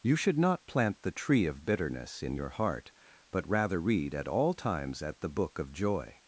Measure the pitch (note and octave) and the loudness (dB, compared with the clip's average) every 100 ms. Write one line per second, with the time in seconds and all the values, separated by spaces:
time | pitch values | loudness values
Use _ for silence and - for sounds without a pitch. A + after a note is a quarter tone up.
0 | A#2 D#3 G#3 D3+ F3+ F3+ - C3+ A2 F#2+ | 2 2 4 4 4 2 -2 2 2 0
1 | F#2+ - - C3+ E2 C#2+ D#2 G#2 D#2 B1+ | -6 -4 2 4 4 0 -2 0 0 -4
2 | B1 - C2+ C#2 C#2 - A2 B1+ - _ | -8 -8 -4 -4 -4 -2 -2 -2 -10 _
3 | - - _ F#2+ E2 G#2+ G#2+ F2+ F2+ G#2 | -20 -20 _ -4 0 2 2 2 2 2
4 | C#2+ C#2+ C#2 F2+ D#3 F#3 A#2+ E2 C2+ C2 | 0 -4 -2 0 0 0 -2 -2 -4 -4
5 | D2+ - E2+ C#2+ F2 - C#2 C#2+ G#2 F#2+ | -6 -6 -6 -2 -2 -2 -8 -2 0 0
6 | A1+ - | -4 -16